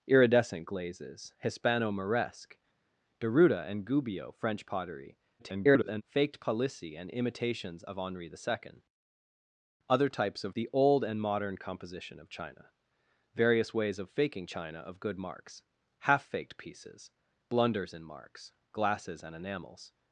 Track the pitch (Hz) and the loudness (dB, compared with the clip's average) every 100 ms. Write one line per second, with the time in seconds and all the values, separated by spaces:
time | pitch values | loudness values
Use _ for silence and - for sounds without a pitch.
0 | - 135 120 120 113 85 82 95 87 90 | 8 8 10 8 4 -6 -6 -4 -4 -8
1 | 67 71 - _ - - 120 120 110 98 | -12 -14 -18 _ -6 0 0 2 0 0
2 | 95 117 - - - - _ _ _ _ | 0 0 -2 -8 -20 -20 _ _ _ _
3 | _ _ 113 123 175 92 78 104 98 139 | _ _ 2 8 8 6 -2 -8 0 0
4 | 120 90 64 - 113 107 - 98 87 73 | 0 -6 -8 -4 -2 -2 -4 -4 -4 -8
5 | 67 - _ _ - 95 98 139 - 107 | -12 -20 _ _ -8 2 4 4 4 -6
6 | - 143 147 - - 113 131 - 82 78 | -4 -2 -2 -2 -4 -2 -4 -6 -12 -10
7 | 90 123 120 - 120 117 92 85 - 95 | -8 -2 -4 -2 -4 -4 -8 -12 -10 -6
8 | 92 92 82 80 - 113 - - _ _ | -6 -6 -10 -8 -4 -4 -6 -20 _ _
9 | _ _ _ _ _ _ _ _ - 127 | _ _ _ _ _ _ _ _ 2 4
10 | 139 - 104 - 101 113 110 135 139 143 | 4 2 -2 -2 -8 -6 -2 4 6 4
11 | 110 107 107 101 101 95 - 92 90 90 | 2 -2 0 0 -2 -6 -8 -10 -10 -12
12 | - 76 78 - 78 - - _ _ _ | -12 -16 -16 -12 -12 -14 -20 _ _ _
13 | _ _ _ - 117 117 107 113 107 98 | _ _ _ 2 4 4 2 0 -2 -4
14 | 92 - 147 104 87 92 82 80 - 92 | -4 0 0 -2 -8 -8 -8 -10 -12 -6
15 | 107 95 90 - - - _ _ _ _ | -6 -4 -8 -10 -16 -20 _ _ _ _
16 | - 143 - 92 73 - 85 - - - | 2 2 2 -6 -6 -14 -16 -16 -20 -20
17 | - _ _ _ _ 120 117 104 92 82 | -20 _ _ _ _ 2 2 2 -4 -10
18 | 80 71 - - - _ _ 107 101 104 | -14 -16 -18 -20 -20 _ _ 0 0 0
19 | - 80 80 117 95 95 - - - _ | -6 -10 -10 -10 -8 -8 -10 -16 -20 _
20 | _ | _